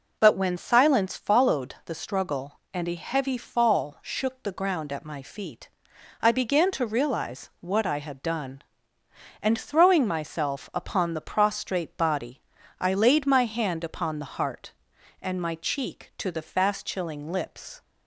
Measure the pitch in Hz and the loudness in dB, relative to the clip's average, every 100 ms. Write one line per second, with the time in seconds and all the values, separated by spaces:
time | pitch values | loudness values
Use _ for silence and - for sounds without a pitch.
0 | _ _ 214 233 190 180 - 240 294 262 | _ _ 6 6 -2 -2 2 4 6 4
1 | 190 - - 214 262 151 131 - - 165 | 2 -6 2 4 4 2 -2 -12 -10 -10
2 | - 196 180 139 139 _ _ 180 170 170 | -4 -4 -2 -4 -6 _ _ -4 -4 -6
3 | - 269 269 254 - - 233 175 147 - | -2 -2 0 -6 -2 2 4 4 0 -10
4 | - - 262 - 202 180 196 180 151 143 | -10 -4 -4 -4 -8 -4 -4 -2 -4 -6
5 | 156 143 131 - 185 117 - _ _ - | -8 -10 -10 -10 -10 -10 -20 _ _ -20
6 | - - 226 233 240 277 370 - 226 220 | -20 0 2 2 2 2 2 0 -2 0
7 | 294 180 92 131 - _ 175 208 202 147 | 0 -2 -4 -10 -16 _ -2 -2 0 -2
8 | 147 139 160 165 135 135 _ _ _ _ | -4 -6 -4 -4 -6 -12 _ _ _ _
9 | _ - - - 214 220 - 302 359 349 | _ -20 -20 -4 0 0 0 4 6 6
10 | 220 160 151 - 147 139 - - - 196 | 4 0 -4 -2 -2 -2 -6 -6 -2 0
11 | 170 160 - - 208 - - 185 165 - | 0 -2 -2 2 2 2 -2 -2 -2 -2
12 | 160 147 120 131 _ _ - _ 185 190 | 0 0 -4 -14 _ _ -20 _ -2 4
13 | 226 302 285 269 233 220 185 165 165 - | 4 4 4 2 2 0 -2 -2 -4 -4
14 | 165 151 147 - 143 - - _ _ _ | -4 -4 -8 -2 -2 -4 -18 _ _ _
15 | - _ 185 185 170 165 - - 233 - | -20 _ -4 -2 -2 -4 -4 -4 -6 -8
16 | - - 190 160 - - 196 196 - - | -20 -8 -6 -6 -4 0 0 0 -8 -6
17 | 170 147 151 180 - - - - _ _ | -4 -6 -4 -4 -4 -10 -18 -18 _ _